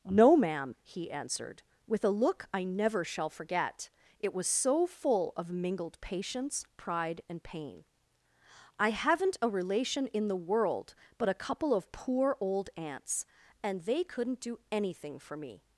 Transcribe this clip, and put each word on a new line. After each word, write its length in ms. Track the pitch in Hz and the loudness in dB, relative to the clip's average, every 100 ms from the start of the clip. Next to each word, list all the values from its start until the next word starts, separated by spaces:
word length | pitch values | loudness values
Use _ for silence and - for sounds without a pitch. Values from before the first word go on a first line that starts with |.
"No, 320 | 190 196 240 | 4 8 10
ma'am!" 400 | 330 175 151 135 - | 10 6 0 -4 -8
he 300 | - 185 165 | -12 -10 -6
answered, 520 | 143 123 - 117 - _ _ - | -8 -6 -8 -8 -14 _ _ -4
with 160 | 214 | 2
a 60 | 214 | 2
look 380 | 208 269 - - | 4 2 2 -6
I 100 | 190 | -4
never 400 | 185 185 214 214 | -2 0 0 0
shall 260 | 160 - 160 | -4 -4 -4
forget, 600 | - 160 175 139 - - _ _ _ | -6 -4 -2 -2 -6 -18 _ _ _
it 140 | 202 | -4
was 140 | 180 175 | -2 0
so 400 | - 262 302 349 | 2 2 2 0
full 460 | - 294 214 165 | 0 0 2 0
of 160 | - 170 | -4 -6
mingled 480 | 180 180 185 165 - | -2 -2 -2 -6 -10
patience, 640 | - 185 196 247 277 - - - | -8 -6 -6 -6 -4 -6 -10 -12
pride, 440 | - 170 165 165 - | -6 -2 -2 -6 -8
and 160 | 170 | -12
pain. 420 | - 170 143 87 - _ _ _ _ _ _ - - - | -10 -10 -10 -12 -20 _ _ _ _ _ _ -20 -20 0
"I 100 | 208 | 0
haven't 460 | 214 269 330 381 - | 2 2 4 2 2
a 80 | 233 | 0
relation 580 | 196 180 202 262 285 269 | 0 0 0 0 -2 -2
in 200 | 214 214 | 0 0
the 80 | |
world 600 | 185 165 220 196 110 - - - _ | -2 0 2 2 0 -6 -20 -20 _
but 120 | 190 | -2
a 40 | |
couple 400 | 185 - 269 311 | -2 -4 -2 2
of 200 | 208 - | 2 0
poor 460 | - - 254 269 269 | -10 -2 2 2 0
old 300 | 190 190 190 - | -2 -2 -4 -10
aunts, 480 | 160 135 - - - _ - _ | -10 -10 -6 -8 -8 _ -20 _
and 180 | 208 190 | -6 -4
they 220 | 165 294 | -2 -2
couldn't 380 | 359 - 240 247 | -2 -4 -4 -4
do 180 | 233 233 _ | -8 -12 _
anything 480 | 214 202 165 147 135 | -2 -2 -4 -12 -12
for 160 | - | -12
me. 280 | 151 139 92 _ | -12 -10 -14 _